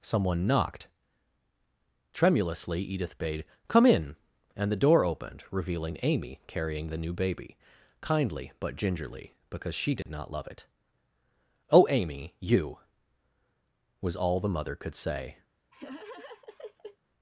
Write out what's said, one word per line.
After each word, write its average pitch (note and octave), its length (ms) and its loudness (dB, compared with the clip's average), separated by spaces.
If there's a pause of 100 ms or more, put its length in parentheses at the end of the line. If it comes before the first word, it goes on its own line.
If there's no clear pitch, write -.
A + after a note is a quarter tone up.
Someone F#2 460 2
knocked. B2 400 0 (1200)
Tremulously F2+ 720 2
Edith F#2 380 -4
bade' D#2+ 260 -4 (220)
Come A#3 180 6
in! E2+ 300 4 (400)
and G2+ 160 0
the G2+ 80 0
door C#3+ 240 6
opened, D2 480 -4
revealing E2 520 -2
Amy, E2+ 440 -2
carrying D#2+ 400 -4
the D#2+ 100 -4
new E2 160 -4
baby, F2+ 440 -4 (420)
kindly, G2 640 -2
but C#2+ 160 -4
gingerly, D#2 560 -4 (160)
because E2+ 260 -6
she - 200 -2
did - 140 -8
not D2+ 220 -8
love D2 160 -6
it.' - 200 -16 (1040)
Oh F3 200 10
Amy, E2 500 -2
you!' F2+ 400 0 (1200)
was F2 140 -2
all F2+ 240 2
the F#2+ 80 0
mother D2+ 300 -2
could - 180 -8
say. C#2 440 -6 (1800)